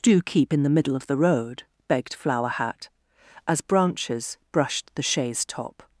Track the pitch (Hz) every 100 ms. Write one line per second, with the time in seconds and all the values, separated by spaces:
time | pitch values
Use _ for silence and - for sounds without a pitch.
0 | 240 190 - 180 135 151 143 156 147 135
1 | - 139 170 139 117 123 - _ - 127
2 | - - 151 123 120 - 117 - - _
3 | _ _ _ - - 160 - 190 180 -
4 | - 117 - - _ - 135 - - -
5 | - - 123 120 - - 120 - - _